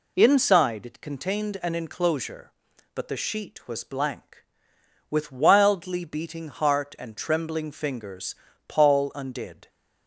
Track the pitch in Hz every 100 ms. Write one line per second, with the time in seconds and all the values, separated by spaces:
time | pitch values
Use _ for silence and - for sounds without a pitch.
0 | _ - 226 277 - 180 131 110 117 -
1 | - 139 185 208 208 190 175 170 165 -
2 | 175 147 - 85 - _ _ _ _ -
3 | - 135 - 214 208 - - 113 - 131
4 | 147 92 _ - _ _ _ _ _ _
5 | _ 151 147 131 156 202 202 190 185 180
6 | 175 151 165 165 160 - 151 143 139 -
7 | 123 107 - 160 160 160 156 - 147 127
8 | 101 92 - - _ _ - - 147 139
9 | 143 143 135 127 101 82 - _ _ _